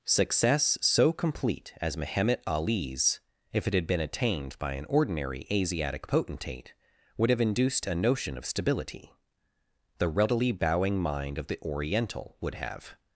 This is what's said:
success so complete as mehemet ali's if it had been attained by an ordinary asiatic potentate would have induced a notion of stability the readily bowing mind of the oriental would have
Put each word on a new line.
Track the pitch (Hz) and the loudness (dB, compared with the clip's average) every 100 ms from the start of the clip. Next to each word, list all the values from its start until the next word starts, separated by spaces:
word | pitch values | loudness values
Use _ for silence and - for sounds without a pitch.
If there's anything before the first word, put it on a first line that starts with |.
success | - - 95 - 120 147 - - | 2 2 2 4 4 4 2 2
so | - - 139 | 2 6 4
complete | 165 165 - 123 - - - | 4 -2 0 -2 -2 -8 -4
as | 82 | -4
mehemet | 76 73 - 104 123 - | -2 -2 2 2 2 0
ali's | 78 87 113 67 65 - - _ _ _ | 0 2 0 -2 0 0 -2 _ _ _
if | 107 98 | -2 0
it | |
had | 92 | 0
been | 82 87 | 0 0
attained | 78 - 120 82 67 - | -2 -2 -2 -2 -4 -6
by | 71 | -4
an | 67 | -4
ordinary | 73 143 135 80 67 65 - | 0 2 2 0 -2 -6 -2
asiatic | 101 90 85 73 67 - | 0 0 0 -2 -4 0
potentate | 151 - 71 - 64 - _ _ _ _ - | 0 0 -8 -8 -10 -12 _ _ _ _ -2
would | 117 | 2
have | 117 | 4
induced | 110 107 131 - | 2 4 2 0
a | - | -2
notion | 85 107 135 - | 0 2 0 -4
of | 64 | -6
stability | - - 90 120 - - - _ _ _ _ _ _ _ _ _ | -6 -2 0 -2 -4 -12 -16 _ _ _ _ _ _ _ _ _
the | 87 | 0
readily | 80 107 117 123 | 2 2 4 2
bowing | 92 80 85 98 98 | 2 2 2 2 2
mind | 85 71 69 71 | 0 0 -2 -4
of | 76 | -4
the | - | -6
oriental | 80 73 73 104 110 - 57 - | -4 -2 0 0 -2 -6 -10 -6
would | 80 | -6
have | - 60 50 - - _ | -4 -8 -8 -14 -20 _